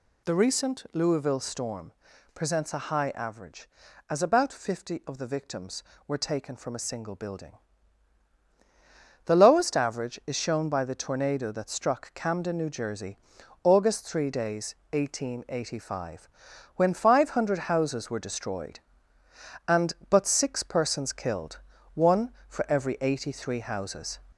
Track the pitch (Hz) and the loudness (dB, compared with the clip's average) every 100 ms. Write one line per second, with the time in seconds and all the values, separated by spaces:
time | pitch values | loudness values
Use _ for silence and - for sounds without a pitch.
0 | _ _ - 170 240 - 262 262 - 160 | _ _ -2 4 4 2 -2 -6 -6 0
1 | 170 165 143 135 - - 120 98 82 _ | 2 2 2 -2 -4 -6 -6 -6 -10 _
2 | _ - _ - 156 165 151 151 - 151 | _ -20 _ -6 -2 -2 -4 -8 -2 -2
3 | 139 - 113 110 87 - - _ - - | -2 -4 -8 -8 -18 -18 -20 _ -20 -20
4 | _ 147 170 233 277 - - 185 - 170 | _ -4 4 4 2 -4 -6 -6 -6 -8
5 | - 131 123 139 - 101 92 - _ - | -8 -10 -6 -6 -6 -10 -10 -12 _ -20
6 | - 143 - 143 - 127 - 120 - 120 | -8 -6 -2 -4 -4 -12 -10 -8 -8 -8
7 | 107 98 107 95 76 - _ _ _ _ | -10 -10 -10 -10 -14 -20 _ _ _ _
8 | _ _ _ _ _ _ _ _ _ - | _ _ _ _ _ _ _ _ _ -20
9 | - _ - 170 208 330 349 - 120 117 | -20 _ 2 10 10 10 4 2 0 0
10 | 120 - - 139 - 156 156 143 131 131 | -6 -8 -8 -4 0 0 0 0 -2 -4
11 | - 131 139 139 117 107 107 - 156 127 | -4 -2 0 0 -4 -6 -8 -4 -2 -2
12 | - - 165 175 175 170 160 147 110 104 | -6 -6 -4 -2 -2 -2 -4 -4 -6 -6
13 | 98 98 _ - - - 175 196 214 208 | -10 -12 _ -20 -20 0 6 6 6 0
14 | - 165 143 131 110 107 - - _ 151 | -4 -2 -2 -2 -4 -4 -8 -14 _ -2
15 | 143 - 131 123 - 127 117 117 - 95 | -2 -4 -6 -8 -8 -8 -8 -10 -8 -8
16 | 85 80 _ _ - - - - 185 175 | -8 -14 _ _ -20 -20 -18 0 0 4
17 | 220 254 302 254 214 185 - 170 156 120 | 6 6 4 0 0 -2 0 0 2 -4
18 | - 117 101 - 110 92 78 - _ _ | -6 -6 -6 -8 -6 -6 -8 -14 _ _
19 | _ _ _ - - - - 170 170 - | _ _ _ -20 -20 -12 2 2 2 -4
20 | - 196 - - 277 - - 175 151 - | 4 4 4 0 0 -2 -2 0 0 -2
21 | 135 - 131 98 78 - - _ - - | -4 -4 -4 -4 -6 -14 -20 _ -12 4
22 | 165 190 240 - - - - 143 131 - | 6 6 0 -8 -14 -6 0 0 0 -2
23 | 135 139 147 - - 123 110 104 98 76 | 0 0 -4 -8 -6 -4 -4 -6 -6 -8
24 | - - - | -10 -12 -16